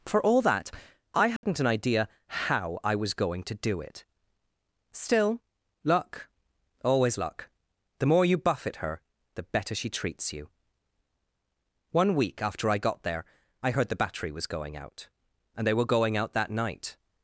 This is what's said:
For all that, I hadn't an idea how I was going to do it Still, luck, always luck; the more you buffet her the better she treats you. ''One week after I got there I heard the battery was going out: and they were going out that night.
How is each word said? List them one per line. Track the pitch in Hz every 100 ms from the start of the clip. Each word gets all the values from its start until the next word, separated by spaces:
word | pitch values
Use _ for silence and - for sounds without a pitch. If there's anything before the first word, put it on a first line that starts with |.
For | - 214
all | 208 247
that, | 220 101 - - - _ _
I | - 220
hadn't | 226 208 165
an | 127
idea | 110 127 110 110 _ _
how | - - 127 87 87
I | 104
was | 107 104
going | - 95 90
to | -
do | 107 117 92
it | 73 - _ _ _ _ _ _ _ _ _
Still, | - - 226 208 233 _ _ _ _
luck, | 147 175 - - - _ _ _ _ _
always | 123 135 123 110
luck; | 82 - - _ _ _ _ _
the | 139
more | 170
you | 180 180
buffet | 175 143 - -
her | 80 80 _ _ _ -
the |
better | 87 107 95
she | 107 117
treats | - 92 - -
you. | 76 76 _ _ _ _ _ _ _ _ _ _ _ _ _ _
''One | 165 196 160
week | 101 -
after | 104 - 110
I | 104
got | 113 -
there | 90 82 - _ _ _
I | 127
heard | 123 123
the | -
battery | 107 - 82
was | 76 -
going | 80 76 76
out: | 71 - - _ _ _ _ -
and | 110
they |
were | 110 120
going | 117 113 107
out | 110
that | 110 107
night. | 110 113 - - - _ _